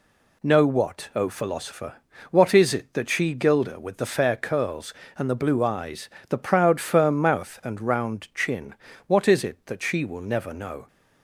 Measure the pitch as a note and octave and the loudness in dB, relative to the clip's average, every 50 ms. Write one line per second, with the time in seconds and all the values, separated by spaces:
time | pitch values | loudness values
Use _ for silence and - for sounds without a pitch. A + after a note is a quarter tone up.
0 | _ _ _ _ _ _ _ _ - C#3+ D3+ D3+ D3+ C#3 C3+ B2 G#2 D#2 - - | _ _ _ _ _ _ _ _ 2 4 6 6 6 6 4 0 0 0 -4 -14
1 | - - _ A2 G2+ F#2 - - A2 G2 F2 D#2+ - - - - - E2+ - - | -18 -6 _ -2 -2 -2 -2 -6 -6 -6 -6 -6 -8 -12 -14 -12 -14 -14 -14 -16
2 | _ _ _ - - - - F3 F#3 F#3 - G3 F#3 B2+ C#3 - - _ _ C#3 | _ _ _ -20 -16 2 4 4 4 8 6 6 6 6 0 -6 -6 _ _ -6
3 | A#2+ - - - E3+ E3 D3 B2+ C#3+ D#3 D3+ D3 B2 F2+ E2 E2+ D#2+ F#2+ G2+ - | -4 -4 -2 -2 -2 -2 -2 0 2 2 2 2 0 -4 -6 -10 -12 -12 -8 -8
4 | B2+ - - - C#3 B2 A2 - - - D#3 D3 B2 F#2 D#2+ D#2 - - - - | -8 -6 -2 0 2 2 0 -2 -4 -4 -2 -2 -2 -4 -6 -10 -14 -16 -18 -20
5 | - - - - C#3 C3 B2+ A#2+ C#3 D3+ C#3+ A#2+ A#2+ A#2 G#2+ F#2 E2+ E2 D2+ - | -20 -20 -10 -6 -4 -4 -2 -2 0 0 2 2 0 0 -2 -4 -8 -10 -12 -14
6 | - - - - - _ D3+ B2 - - G3 F#3 F3 E3+ E3 D3 - - - E3 | -16 -18 -20 -20 -6 _ -6 -6 0 2 4 4 6 4 4 2 -2 2 2 4
7 | D#3 D3+ D3 D3 D#3 E3 D3 F#2+ F2 - - - - B2 G#2+ G2+ A2 A#2+ B2 A#2+ | 4 4 2 2 2 0 0 0 -4 -10 -18 -12 -10 -10 -8 -6 -2 -2 -2 0
8 | A#2 A2+ A2 G#2 - - _ - - - B2+ - C#2+ C#2 - _ - - - - | -2 -4 -6 -8 -10 -14 _ -6 -4 -4 -4 -8 -10 -16 -18 _ -20 -20 -20 -20
9 | _ _ F3+ G3+ - A3 F#3+ C#3 - F#2+ - _ _ - A2+ - - - - E3+ | _ _ 2 4 6 4 4 4 2 -6 -8 _ _ -12 -10 -6 -6 -4 -4 -4
10 | D3 G2+ E2+ F2 F2+ G2+ A#2 A2+ - F2+ D#2+ F2 G2+ F2+ D#2 C#2 - _ _ _ | -4 -4 -8 -8 -4 -2 -2 -2 -2 -6 -10 -10 -10 -10 -10 -12 -14 _ _ _
11 | _ _ _ _ | _ _ _ _